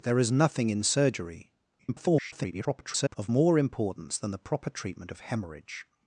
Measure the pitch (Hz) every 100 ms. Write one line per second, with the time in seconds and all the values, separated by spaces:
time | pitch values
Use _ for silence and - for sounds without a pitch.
0 | 123 120 117 131 156 - 113 104 104 143
1 | 139 - 85 82 - _ _ _ - 123
2 | - 156 - - 98 90 143 - - -
3 | 135 - 101 120 165 160 139 - 104 87
4 | 76 - 107 98 - 151 - - 98 -
5 | 90 95 - 113 87 76 - - - _